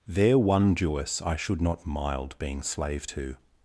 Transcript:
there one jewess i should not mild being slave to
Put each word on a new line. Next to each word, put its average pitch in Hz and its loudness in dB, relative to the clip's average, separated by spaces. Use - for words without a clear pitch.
there 104 4
one 98 4
jewess 80 -2
i 85 -2
should 82 -2
not 85 0
mild 71 -4
being 69 -6
slave 73 -6
to 65 -8